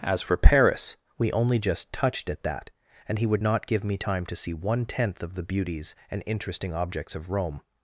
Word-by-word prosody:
As - - +1
for - - +1
Paris, - - +6 0.2
we 115 -2 +1
only 120 +1 +3
just 100 -5 0
touched - - 0
at - - -5
that, - - -5 0.4
and 110 - -1
he 115 - +2
would 105 -1 +2
not 110 +1 +2
give 110 -4 0
me 100 -1 -1
time 95 -3 -2
to 85 - -7
see 85 - -1
one 110 +9 -1
tenth 115 -6 -2
of 85 +2 -7
the 90 - -5
beauties 90 -4 -3 0.2
and - - -5
interesting 95 -4 -3
objects 90 +1 -3
of 80 +3 -9
Rome. 90 -8 -2
100 Hz, 215 wpm, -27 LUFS, 90-110 Hz, 0.4 s, Paris